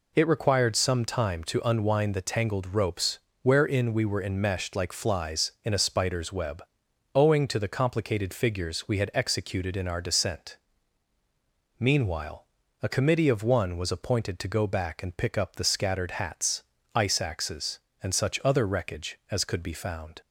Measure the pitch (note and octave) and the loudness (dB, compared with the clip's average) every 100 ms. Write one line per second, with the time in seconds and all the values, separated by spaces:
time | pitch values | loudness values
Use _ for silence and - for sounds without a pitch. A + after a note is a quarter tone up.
0 | _ - E3 D3+ - C3 B2 G#2+ - B2+ | _ 2 4 4 4 4 4 2 2 2
1 | A2+ - G#2+ E2+ D#2+ B2+ A#2+ A2+ G#2 G#2+ | 0 0 0 -2 -2 -2 2 2 2 2
2 | G#2+ F#2+ - A#2+ A2+ G2 F#2 G#2 F#2 - | 0 -2 -2 -2 0 -2 -2 0 0 0
3 | - - _ _ B2 C#3 D3+ C3+ A#2+ A2 | -4 -4 _ _ 4 4 4 2 2 2
4 | G#2+ G2+ G2 G2 G#2 F#2 - G2+ F2+ - | 0 0 -2 0 0 0 -4 -4 -4 -2
5 | A2+ F#2+ D#2 D#2+ - _ A#2 G2+ - - | 0 0 -2 -4 -4 _ -2 0 2 2
6 | F#2 F2 E2 F#2+ D#2 D#2+ - _ _ _ | 0 -2 -4 -4 -6 -8 -16 _ _ _
7 | _ C3+ D#3 D3+ C#3 A2+ G2+ - B2+ A#2 | _ 4 6 6 2 -2 -2 0 0 0
8 | - G#2+ F#2+ - B2 G2 E2 D#2+ - G2+ | -2 -2 -2 0 0 0 -4 -6 -2 0
9 | G2 C3+ - - - G2 F#2 F#2+ F#2 F2 | 2 0 -2 -4 -2 -4 -2 -4 -4 -4
10 | F2 - G2 D#2+ - - _ _ _ _ | 0 0 0 -4 -14 -20 _ _ _ _
11 | _ _ _ _ _ _ _ _ A#2 D3 | _ _ _ _ _ _ _ _ 2 4
12 | G#2 D#2+ D2+ D#2+ _ _ _ _ G#2+ - | 2 -2 -6 -12 _ _ _ _ -2 2
13 | C#3 E3 D3+ A2 A2 B2+ F#2 F2 F2+ F2 | 2 4 4 2 2 2 2 -2 -4 -4
14 | - A#2+ - F2+ G2 A2 G#2 G2 F2 - | 0 0 0 -6 -2 0 0 0 -2 -6
15 | F#2 - A#2 - F#2 - F2+ - G2 F#2 | -10 -4 -2 -2 -4 -2 -2 0 0 -2
16 | F2 - F2+ - - - _ _ _ A#2+ | -4 -4 -6 -4 -4 -4 _ _ _ 0
17 | G#2 - F2 D#2 - D#2 - - _ _ | 2 0 -2 -6 -8 -6 -8 -10 _ _
18 | F#2+ - G2 - C3+ C#3 G2+ F#2+ - D#2 | -4 0 0 0 2 2 2 -2 -4 -10
19 | - - _ G2+ - F#2+ E2+ D#2+ G2 E2 | -12 -14 _ -4 -2 -4 -4 -8 -8 -8
20 | D#2+ - _ | -10 -18 _